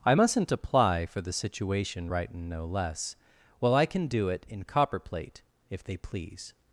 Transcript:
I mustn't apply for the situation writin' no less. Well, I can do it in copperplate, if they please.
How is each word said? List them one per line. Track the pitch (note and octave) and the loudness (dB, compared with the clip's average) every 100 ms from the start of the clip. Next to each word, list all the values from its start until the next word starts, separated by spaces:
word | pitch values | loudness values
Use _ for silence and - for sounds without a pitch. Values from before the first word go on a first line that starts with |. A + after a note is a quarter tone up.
I | B2 | 6
mustn't | D3+ A#3 B3 F3 | 6 6 4 0
apply | B2 - C3+ G#2+ E2+ E2+ | -2 4 6 6 4 0
for | G#2 | -4
the | F2+ | -4
situation | - G2+ - F#2+ G2 G2 F#2 E2+ | -4 -6 -4 -2 0 -2 -6 -4
writin' | F2 F2 F2 E2+ | -2 -4 -8 -8
no | E2 E2 | -6 -4
less. | G2 F2 D2+ - - _ _ _ _ | -2 -2 -4 -10 -12 _ _ _ _
Well, | A#2+ C3 | 4 4
I | D#3 | 2
can | F#3+ D#3 | 0 0
do | A#2+ F#2+ | 0 0
it | F2+ - | -2 -6
in | G#2 | -12
copperplate, | - D3 C#3+ F#2+ - E2+ C#2 - _ _ _ | -2 0 2 0 -6 -8 -8 -16 _ _ _
if | F#2+ | -10
they | - F#2+ | -8 -10
please. | - G2+ E2 G2 - _ _ | -6 -8 -8 -12 -18 _ _